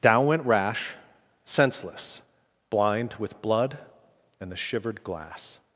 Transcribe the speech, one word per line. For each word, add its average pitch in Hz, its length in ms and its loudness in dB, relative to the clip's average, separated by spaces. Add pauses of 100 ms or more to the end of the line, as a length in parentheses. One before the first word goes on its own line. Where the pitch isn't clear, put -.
Down 120 240 6
went 151 200 2
Rash, 107 440 2 (560)
senseless, - 760 0 (480)
blind 107 500 0
with 104 220 -8
blood 120 360 0 (600)
and 92 120 -10
the 90 40 -10
shivered 110 480 -6
glass. 82 580 -12 (140)